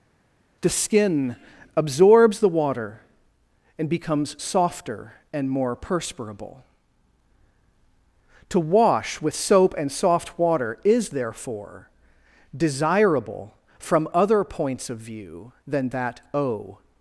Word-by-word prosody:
The - - +2
skin 160 - +1 0.4
absorbs 205 - +7
the 210 -3 +4
water 125 - -3 0.8
and 155 -1 -4
becomes 150 -3 -3
softer 175 +2 -3 0.2
and 135 -3 -4
more 130 -2 -2
perspirable. 125 - -8 1.8
To 190 - +1
wash 205 +6 +2
with 155 -1 -3
soap 190 -3 +4
and 140 -3 -4
soft 170 0 0
water 165 -10 0
is, 220 +1 +2
therefore, 115 -5 -9 0.7
desirable 165 +7 0 0.2
from 160 -4 0
other 205 +2 +3
points 135 -9 -6
of 120 -3 -9
view 110 -1 -16
than 135 -3 -3
that 125 -2 -6
o 140 -7 -4
155 Hz, 100 wpm, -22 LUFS, 125-185 Hz, 1.8 s, absorbs